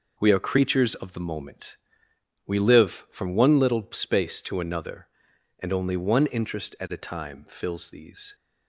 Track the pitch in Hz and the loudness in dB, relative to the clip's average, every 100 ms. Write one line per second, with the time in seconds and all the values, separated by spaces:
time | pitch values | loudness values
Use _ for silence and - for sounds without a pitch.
0 | _ _ 104 98 - - 131 135 120 - | _ _ 4 4 2 2 4 2 2 0
1 | 92 90 85 80 69 - - - _ _ | -8 -8 -6 -6 -8 -16 -20 -20 _ _
2 | _ _ _ _ - 101 104 120 98 - | _ _ _ _ -4 0 6 6 6 -2
3 | _ - 92 95 131 151 131 117 101 - | _ -6 -2 4 4 6 2 0 -4 -8
4 | - 104 82 - - 95 85 85 87 92 | 0 0 0 -6 -6 -6 -4 -6 -6 -12
5 | - _ _ _ _ _ 92 95 92 92 | -18 _ _ _ _ _ -4 -2 -2 -2
6 | 92 123 147 117 110 104 - - 92 87 | 2 2 2 -2 -6 -6 -10 -10 -10 -10
7 | - 85 76 71 73 - 92 85 - 82 | -8 -10 -10 -14 -20 -8 -6 -4 -8 -8
8 | 80 90 - - _ _ | -16 -12 -14 -14 _ _